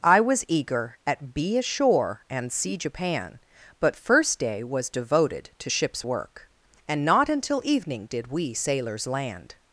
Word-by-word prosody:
I 175 +3 +9
was 250 +3 +3
eager 125 -7 -1
at 145 -3 -3
be 175 - 0
ashore 255 0 +2
and 125 -1 -5
see - - -1
Japan, 170 +1 -4 0.4
but - - +3
first 310 0 +5
day 110 0 -3
was 130 0 -3
devoted 140 +5 0
to - - -9
ship's - - 0
work, - - -7 0.4
and 150 0 -1
not 280 - +6
until 285 -2 0
evening 155 - -1
did 120 0 -6
we 150 -3 -4
sailors 120 -5 -2
land. 130 -8 -6
145 Hz, 155 wpm, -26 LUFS, 125-190 Hz, 0.4 s, I